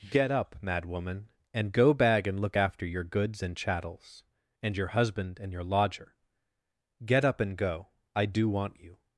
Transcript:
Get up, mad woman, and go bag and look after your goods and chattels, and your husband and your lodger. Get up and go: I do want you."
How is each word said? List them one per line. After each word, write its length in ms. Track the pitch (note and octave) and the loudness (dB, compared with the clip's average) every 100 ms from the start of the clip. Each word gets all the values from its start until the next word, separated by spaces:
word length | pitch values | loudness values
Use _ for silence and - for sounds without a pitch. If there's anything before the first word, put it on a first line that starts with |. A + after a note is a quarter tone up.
| G2+ | 2
Get 220 | C#3 C3+ | 2 2
up, 240 | C#3 A#2+ - | 0 -2 -8
mad 240 | F#2+ F2 | -4 -4
woman, 440 | E2+ F2 F2+ F#2+ G#2+ _ _ | -4 -6 -6 -8 -12 _ _
and 180 | A2+ G#2+ | -4 0
go 220 | A#2+ C3+ | 6 6
bag 320 | C#3 A#2 A2 G2+ | 6 4 4 0
and 120 | G2 | -2
look 180 | G#2 | 0
after 300 | G2+ G2 - | 2 0 0
your 180 | F2 F2+ | -6 -4
goods 400 | F2 G2+ G#2 G#2+ | -2 -2 -2 -2
and 140 | F#2 F2 | -6 -4
chattels, 640 | - F2+ E2 E2 - - _ _ _ _ | -4 -4 -6 -14 -20 -20 _ _ _ _
and 140 | A2+ G2 | -4 -4
your 120 | F#2+ | -2
husband 500 | A#2 A#2 G2+ F#2 F2+ | 2 0 0 -8 -8
and 120 | G2 | -10
your 120 | F2+ | -8
lodger. 520 | F2 G2 G#2 - - _ _ _ _ _ _ _ _ _ | 0 2 2 0 -18 _ _ _ _ _ _ _ _ _
Get 200 | A2+ B2+ | 2 4
up 160 | C#3 - | 4 0
and 160 | G2+ F#2 | -4 0
go: 300 | F#2+ E2 - _ _ | -2 -2 -10 _ _
I 100 | G#2+ | -2
do 220 | G#2 G#2+ A2 | 0 2 2
want 320 | G2 G2+ - | 2 -2 -8
you." 200 | E2+ E2+ _ | -20 -20 _